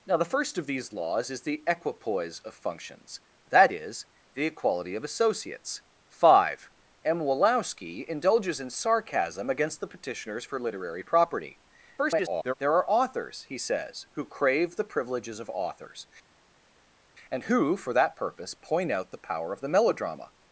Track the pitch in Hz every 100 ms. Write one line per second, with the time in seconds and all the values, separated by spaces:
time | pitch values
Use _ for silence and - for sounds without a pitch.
0 | - 170 170 269 285 190 139 135 117 101
1 | 82 101 127 127 - 151 165 170 143 -
2 | 117 98 85 82 110 - 101 85 - -
3 | - - _ _ _ 147 196 87 90 113
4 | - _ _ 131 156 156 120 90 90 101
5 | 147 - 226 196 - 64 - - _ _
6 | _ - 165 120 82 71 - _ _ _
7 | 151 170 147 135 202 247 180 - 85 90
8 | 135 151 175 226 190 143 127 - - 214
9 | 214 127 85 82 120 131 151 - 185 -
10 | - 117 110 107 - 135 120 98 87 85
11 | - 170 165 113 73 - _ _ - -
12 | 294 220 180 87 123 131 139 170 - 220
13 | 254 123 69 - - 127 - 98 69 -
14 | - - 131 - 139 139 170 175 214 151
15 | 123 127 113 107 117 90 87 - - -
16 | - - _ _ _ _ _ _ _ _
17 | _ - - 131 156 233 143 196 - 120
18 | 147 - 90 - 90 - - 165 175 98
19 | 92 - - 82 85 101 139 180 226 -
20 | 95 73 57 _ _